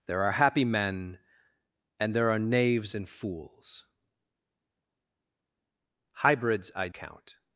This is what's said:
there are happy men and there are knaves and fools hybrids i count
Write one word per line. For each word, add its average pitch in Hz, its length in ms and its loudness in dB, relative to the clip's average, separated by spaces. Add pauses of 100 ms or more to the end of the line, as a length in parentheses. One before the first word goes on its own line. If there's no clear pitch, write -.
there 92 160 0
are 98 100 0
happy 139 320 4
men 98 540 -2 (800)
and 107 160 -2
there 117 140 4
are 110 100 2
knaves 117 560 2
and 98 120 -8
fools - 800 -12 (2250)
hybrids 117 640 0
i 92 180 -4
count - 440 -18 (200)